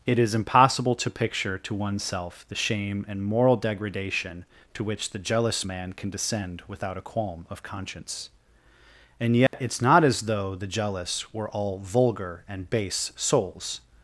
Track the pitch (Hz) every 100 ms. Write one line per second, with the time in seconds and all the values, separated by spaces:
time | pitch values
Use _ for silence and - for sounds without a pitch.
0 | - 117 113 110 101 127 131 - 123 120
1 | 117 - 117 - 104 95 - 101 101 101
2 | - 95 87 - - 104 - 107 101 101
3 | 101 98 101 113 127 120 110 101 104 95
4 | 98 - 92 87 - _ _ - 104 104
5 | - 104 87 117 117 - 95 92 90 92
6 | 101 98 - 110 90 90 - 101 101 92
7 | - 117 104 90 85 - - 98 92 85
8 | - - - _ _ _ _ _ - -
9 | _ _ 117 120 131 - 120 - 120 170
10 | 151 113 107 104 98 95 101 104 104 95
11 | 87 - - 110 107 107 101 95 98 120
12 | 123 101 92 85 - 95 90 117 98 -
13 | - - - 139 92 85 - - _ _